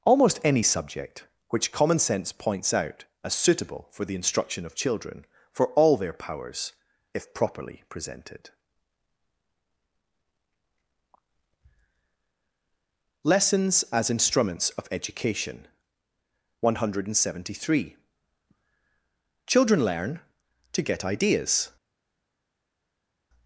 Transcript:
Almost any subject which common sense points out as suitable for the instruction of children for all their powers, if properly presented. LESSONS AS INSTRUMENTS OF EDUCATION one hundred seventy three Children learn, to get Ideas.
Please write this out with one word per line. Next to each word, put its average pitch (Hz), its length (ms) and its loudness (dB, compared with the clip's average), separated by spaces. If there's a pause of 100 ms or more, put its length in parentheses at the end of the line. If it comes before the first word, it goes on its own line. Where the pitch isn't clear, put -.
Almost 247 400 6
any 135 200 4
subject - 640 -4 (240)
which - 220 -2
common 156 280 4
sense 98 320 -2
points - 400 -4
out 90 320 -4 (180)
as - 120 -6
suitable - 580 0
for 104 140 -6
the 95 100 -6
instruction - 480 -4
of 82 100 -12
children - 520 -6 (260)
for 127 220 0
all 151 240 6
their 87 160 -4
powers, 64 580 -10 (420)
if - 200 -8
properly 67 560 -4
presented. - 640 -14 (4000)
LESSONS 190 680 2
AS 117 180 0
INSTRUMENTS 113 680 0
OF - 120 -10
EDUCATION 87 800 -6 (920)
one 113 160 2
hundred 101 380 -2
seventy 87 480 -4
three 147 360 -2 (1500)
Children 214 380 6
learn, 95 360 -2 (520)
to 165 100 -2
get - 220 -2
Ideas. 104 680 0 (1800)